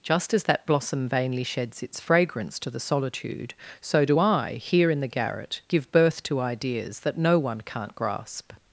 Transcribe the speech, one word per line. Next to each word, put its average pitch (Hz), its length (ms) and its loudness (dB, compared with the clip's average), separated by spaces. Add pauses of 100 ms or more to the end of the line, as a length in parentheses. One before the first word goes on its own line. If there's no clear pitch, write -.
Just - 320 2
as 214 100 2
that - 220 0
blossom 139 420 0
vainly 127 360 0
sheds 120 400 -6
its - 160 -12
fragrance 170 600 2
to - 100 -8
the 123 100 -8
solitude, - 720 -4 (260)
so - 240 2
do 143 160 4
I, 170 380 2
here 170 340 2
in 147 120 0
the 135 60 -2
garret, 104 600 -4
give 151 240 0
birth 165 320 4
to 139 160 -2
ideas 120 640 -4
that - 160 -2
no 165 200 4
one 120 240 -2
can't 107 340 -8
grasp. - 580 -6 (200)